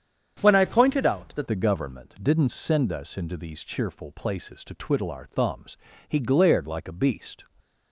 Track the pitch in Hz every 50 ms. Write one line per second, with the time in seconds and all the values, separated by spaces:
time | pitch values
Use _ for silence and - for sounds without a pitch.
0 | _ _ _ _ _ _ _ - - 208 196 196 190 - - 226 247 269 - 285
1 | 196 143 104 92 92 - - - 143 - 113 92 101 107 98 80 76 69 64 62
2 | 58 _ _ - 98 139 156 160 151 123 - - - - 156 151 135 95 85 73
3 | 69 - - 101 87 82 90 80 85 82 80 - - - - - 120 92 - -
4 | - 73 - - - 113 101 92 - - - - - - 90 _ - - 147 127
5 | 104 85 71 67 67 - _ - 123 101 69 - - - - _ _ - - -
6 | _ _ - 151 127 107 131 156 185 180 127 90 71 73 80 82 - - 85 90
7 | 131 139 120 - - - - - - _ _ _ _ _ _ _ _ _